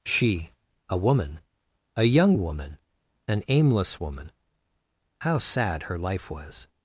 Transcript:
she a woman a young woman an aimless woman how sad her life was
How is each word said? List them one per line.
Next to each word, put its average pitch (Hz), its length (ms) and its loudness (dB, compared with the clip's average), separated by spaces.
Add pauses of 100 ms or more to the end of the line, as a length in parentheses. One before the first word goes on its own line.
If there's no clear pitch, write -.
she 92 460 0 (400)
a 92 80 -2
woman 92 420 0 (560)
a 113 80 2
young 147 380 4
woman 73 360 -6 (500)
an 104 200 0
aimless 135 520 2
woman 69 320 -10 (920)
how 160 180 -2
sad 101 460 -2
her 87 140 -6
life 92 320 -6
was - 380 -14 (180)